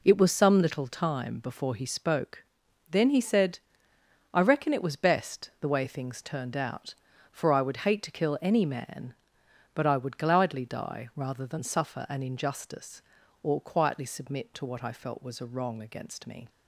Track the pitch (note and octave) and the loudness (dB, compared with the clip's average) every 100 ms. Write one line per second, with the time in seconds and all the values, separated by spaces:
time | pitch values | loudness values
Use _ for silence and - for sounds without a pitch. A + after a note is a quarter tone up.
0 | F3 G3 F#3 - G3 G3 E3 - C3 - | 6 8 6 6 6 8 4 0 -8 -2
1 | E3 C3+ A#2 A#2 B2+ - C3 A2 C3 - | -2 -2 -6 -6 -8 -4 -4 -4 -6 -4
2 | - D3+ - - _ _ _ _ _ F#3 | -2 -2 -2 -14 _ _ _ _ _ 2
3 | B3+ C#4 - G#3 F#3+ - _ _ _ _ | 4 4 4 4 4 0 _ _ _ _
4 | _ _ _ F3 F#3 C#4+ - D4 F3 C#3 | _ _ _ 2 4 4 2 0 -2 2
5 | F3+ C3+ - - - _ D3 C#3 C3 - | 2 2 -2 -14 -16 _ -2 0 -2 -6
6 | B2+ A#2+ - C#3+ B2 C3+ B2+ - - - | -8 -10 -8 -8 -6 -4 -4 -6 -14 -20
7 | _ _ _ - E3 C#3 C3+ C3 G3+ G#3 | _ _ _ 0 4 4 2 0 0 0
8 | - - D#3 D3 F3+ A3+ E3 B2 - - | -2 -2 -2 0 2 2 2 -2 -8 -12
9 | B2+ - _ _ _ _ _ - D3+ C#3 | -14 -14 _ _ _ _ _ 0 2 2
10 | C3 - D#3 F3 F#3 C3+ B2+ A#2+ - - | -2 -4 2 4 4 -2 -6 -6 -6 -10
11 | B2 - C3 C3 C3 D#3+ - E3+ D#3 - | -12 -8 -8 -6 -8 -6 -2 -2 -2 -6
12 | A#2+ C#3+ C3 B2+ C#3+ - - - - - | -8 -6 -6 -2 -4 -4 -12 -14 -14 -20
13 | _ _ _ _ D3+ C#3+ - F3 D3+ - | _ _ _ _ -2 -2 0 0 0 0
14 | C3 - C3 C#3 - - C3+ B2 A#2+ A2 | -10 -10 -8 -8 -8 -10 -8 -8 -8 -8
15 | B2+ - C3 A#2 A#2+ B2+ B2 A2+ A2 - | -10 -10 -12 -12 -8 -6 -6 -8 -10 -12
16 | - - - A#2+ A#2+ _ | -12 -14 -14 -14 -16 _